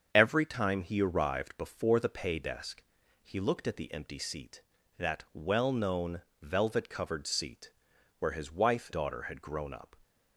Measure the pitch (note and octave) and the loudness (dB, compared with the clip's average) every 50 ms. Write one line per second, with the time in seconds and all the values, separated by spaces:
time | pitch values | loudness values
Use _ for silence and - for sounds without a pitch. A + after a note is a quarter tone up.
0 | _ _ _ G#2 A2 - - D#3 D#3 - - B2+ G#2+ G2 G2 G2 F2+ - G#2+ G2+ | _ _ _ 8 8 8 6 0 0 0 -2 0 2 2 2 0 -2 0 2 2
1 | G2 F#2 E2 E2+ D2+ C#2+ C2+ C2 C#2 - - - E2 - - - - A2+ A#2 A#2 | 2 4 4 2 2 2 0 -4 -6 -8 -8 -10 -10 -10 -6 0 4 4 4 4
2 | A#2 - _ - - F#2 E2 D#2+ - C#2+ B1 - - - - - _ _ _ _ | 4 0 _ -2 -4 -2 -2 -2 -4 -6 -6 -6 -10 -14 -14 -14 _ _ _ _
3 | _ _ _ _ _ - - G2 F#2+ B2 F3 - - B2+ G#2 - D#2+ - - D#2 | _ _ _ _ _ -8 -6 -2 -2 -2 -2 -2 -4 -6 -4 -4 -8 -8 -8 -10
4 | D2 - D2 C#2+ - - - D#2 B1+ - - - _ _ _ _ _ _ _ - | -8 -10 -10 -8 -8 -8 -8 -10 -12 -14 -20 -20 _ _ _ _ _ _ _ -2
5 | F2 E2 D#2 - - _ _ D2+ D#2 F2 G2+ A2+ B2 C3+ C3 A#2+ G#2 F#2+ F#2 F2+ | -2 -2 -2 -4 -10 _ _ -8 0 2 2 2 2 2 2 0 0 0 0 0
6 | F2 F2 E2+ F2 - _ _ _ - D2 E2+ F#2+ G#2+ A2+ - A#2+ - - - - | -2 -2 -6 -8 -10 _ _ _ -8 -2 2 2 2 2 2 -2 -4 -2 -6 -6
7 | F2+ - E2 D#2 C#2+ - - - - B1+ A#1 _ - - _ _ _ _ _ _ | -4 -4 -4 -6 -4 -4 -4 -4 -4 -6 -12 _ -20 -20 _ _ _ _ _ _
8 | _ _ _ _ F2 D#2+ D2 D#2+ D2+ D#2 D#2+ F2 G#2+ A#2+ A#2+ A#2+ - - - E2 | _ _ _ _ -2 -2 -2 -4 -8 -8 0 4 4 4 4 2 -4 -6 -4 -4
9 | D2+ C2+ B1+ A#1+ A#1+ - - C2+ - C#2+ D2+ D2+ D2 C#2+ B1+ - - _ - - | -2 -2 -4 -6 -8 -10 -10 -10 -8 -6 -6 -4 -4 -6 -8 -12 -14 _ -20 -20
10 | - _ _ _ _ _ _ | -20 _ _ _ _ _ _